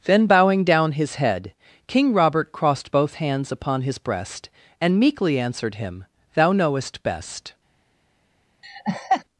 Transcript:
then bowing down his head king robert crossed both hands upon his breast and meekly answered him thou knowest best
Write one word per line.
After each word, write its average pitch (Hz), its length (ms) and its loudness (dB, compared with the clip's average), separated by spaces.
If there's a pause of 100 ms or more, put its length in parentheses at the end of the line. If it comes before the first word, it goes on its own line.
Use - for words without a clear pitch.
then 208 200 4
bowing 190 380 4
down 160 300 2
his 147 220 -4
head 101 380 -2 (340)
king 269 260 0
robert 160 380 2
crossed - 420 -2
both 143 240 0
hands 139 360 -4
upon 135 300 -4
his 131 160 -6
breast - 520 -8 (300)
and 180 200 2
meekly 208 400 2
answered 120 380 -6
him 95 280 -10 (300)
thou 160 180 4
knowest 151 500 -2
best - 520 -10 (1800)